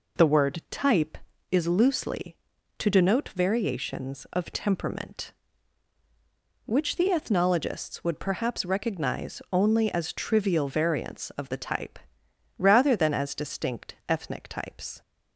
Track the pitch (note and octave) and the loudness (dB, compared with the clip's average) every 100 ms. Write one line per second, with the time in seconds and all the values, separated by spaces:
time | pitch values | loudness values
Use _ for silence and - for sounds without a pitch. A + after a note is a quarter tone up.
0 | _ - D#3 D3+ C#3 D#3+ _ - C#4 G3+ | _ 4 6 6 2 -2 _ -2 2 2
1 | D3+ - - _ _ F3+ E3 F3+ B3+ - | 0 -6 -18 _ _ 0 2 4 4 2
2 | - - - - _ _ _ _ G#3 F#3+ | -6 -6 -8 -14 _ _ _ _ 2 4
3 | F3+ B3 - F3+ F#3 A#3 F3 B2 - - | 4 2 0 -2 0 0 -2 -4 -6 -6
4 | C3+ C#3 - - - - - G3 C#3 - | -6 -8 -6 -6 -4 -4 -2 0 -2 -6
5 | - - - _ _ _ _ _ _ _ | -10 -12 -16 _ _ _ _ _ _ _
6 | _ _ _ _ _ _ - A#3+ D#4 - | _ _ _ _ _ _ -2 0 0 0
7 | F#4+ E4+ - F#3+ F3+ F3+ - - - - | 0 0 0 2 4 2 0 -6 -10 -6
8 | E3+ D3+ - F#3 A#3 - F3 F#3+ A#3 F#3 | -4 -2 -4 -2 -2 -4 -4 -2 -2 -2
9 | C3+ B2 - - - F3+ G#3 A3 A3 E3+ | -2 -2 -6 -12 -2 2 4 4 2 0
10 | D#3 - - A3 G3 E3 C#3+ D3+ E3 D3 | -4 -8 0 2 2 0 2 0 2 0
11 | C2 - - - C#3 C3+ - - - - | -4 -10 -10 -8 -6 -6 -4 -6 -6 -12
12 | - _ _ _ _ - F#3+ G#3+ C#4+ A3+ | -20 _ _ _ _ 2 6 6 6 4
13 | D#3 A#2+ C#3+ - D3 - C#3+ A#2+ - - | 2 2 -2 -4 -8 -2 -2 -4 -10 -16
14 | - D#3+ - - - - - - - - | -4 -4 -2 -10 -8 -8 -8 -12 -14 -14
15 | _ _ _ | _ _ _